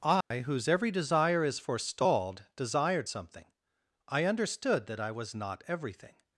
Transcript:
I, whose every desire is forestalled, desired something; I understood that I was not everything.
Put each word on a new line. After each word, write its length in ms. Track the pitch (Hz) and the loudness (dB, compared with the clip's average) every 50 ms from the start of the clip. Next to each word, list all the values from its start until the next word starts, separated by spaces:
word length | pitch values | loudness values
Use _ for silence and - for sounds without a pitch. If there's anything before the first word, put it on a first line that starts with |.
| - | 4
I, 380 | 151 180 190 - _ 120 123 | 4 4 4 2 _ -4 -4
whose 260 | 123 139 143 131 113 | -2 -2 -2 0 2
every 220 | 147 170 185 233 233 | 2 2 2 2 0
desire 540 | 185 190 156 135 165 156 156 170 175 170 160 | 0 -2 0 2 4 4 4 4 4 2 2
is 160 | 143 123 - | 0 -2 -2
forestalled, 840 | - - 123 110 - - - - - 185 156 107 92 95 95 95 - _ _ | -4 -4 -4 -2 -4 -6 -2 2 4 4 4 2 0 -4 -8 -12 -18 _ _
desired 540 | - 135 113 113 147 147 170 185 165 127 | -6 -6 0 0 2 2 2 0 0 -2
something; 400 | - - 104 90 - - 82 80 _ _ _ _ _ _ _ _ _ _ _ _ | -4 -8 -8 -10 -10 -16 -20 -20 _ _ _ _ _ _ _ _ _ _ _ _
I 160 | - 135 143 165 | -2 0 2 2
understood 640 | 185 226 220 214 - - - - 269 226 135 107 | 2 2 0 -2 -4 -4 -4 0 2 2 2 0
that 140 | 113 110 110 | -4 -6 -4
I 100 | 107 110 | -4 -4
was 240 | 110 117 117 104 - | -4 -6 -8 -6 -6
not 280 | 110 104 98 95 - - | -6 -4 -4 -6 -8 -6
everything. 480 | - 175 170 151 113 92 - - - _ _ _ _ _ | -8 -6 -6 -6 -8 -10 -10 -20 -20 _ _ _ _ _